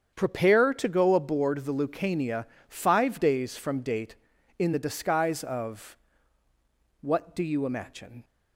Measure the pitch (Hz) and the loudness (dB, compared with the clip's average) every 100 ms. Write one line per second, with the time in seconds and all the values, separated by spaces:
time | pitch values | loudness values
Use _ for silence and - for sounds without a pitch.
0 | _ - 185 - 180 214 269 269 220 175 | _ -4 -4 4 6 6 4 2 -2 2
1 | 180 185 147 151 139 143 135 139 143 - | 4 4 2 0 0 0 -2 -2 -2 -2
2 | 196 170 127 113 117 - _ - 185 185 | -4 -2 -2 -4 -8 -20 _ -2 2 4
3 | 262 180 165 135 127 - 151 139 123 110 | 2 2 2 2 -2 -6 -6 -4 -2 -4
4 | 113 - _ _ _ - 175 151 143 - | -6 -14 _ _ _ -4 0 0 -4 -4
5 | - 160 165 160 127 127 113 107 - - | -2 0 0 -2 -6 -6 -6 -10 -18 -20
6 | _ _ _ _ _ _ _ _ _ _ | _ _ _ _ _ _ _ _ _ _
7 | 139 165 170 - 165 147 135 123 98 - | -2 -2 -2 -6 -2 -2 -2 -4 -8 -16
8 | - 120 - _ _ | -18 -18 -20 _ _